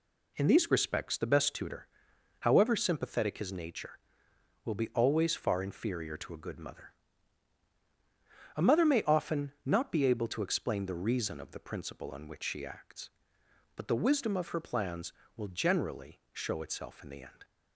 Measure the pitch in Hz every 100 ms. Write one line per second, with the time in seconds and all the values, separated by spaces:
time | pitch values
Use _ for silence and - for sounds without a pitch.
0 | _ _ _ - 143 294 - 127 - 80
1 | - - 117 143 - - 87 71 - _
2 | _ _ _ _ 120 139 226 220 - 123
3 | - - 104 - 95 95 82 - - -
4 | _ _ _ _ _ _ - 101 113 -
5 | 127 156 160 - - 90 95 - 110 87
6 | 80 78 - 80 87 78 80 - - _
7 | _ _ _ _ _ _ _ _ _ _
8 | _ _ _ - - - 180 320 311 262
9 | - 151 - 147 143 _ 131 196 - 151
10 | 135 120 117 - 98 - - 104 95 87
11 | 101 123 107 73 71 - - 104 - -
12 | 73 71 76 78 - 73 69 - _ -
13 | - _ _ _ _ _ _ - - 117
14 | 202 294 220 196 175 170 - 117 95 85
15 | 82 _ _ - 101 90 165 185 90 69
16 | 69 - _ - - 82 78 - 65 -
17 | 71 69 65 - - _ _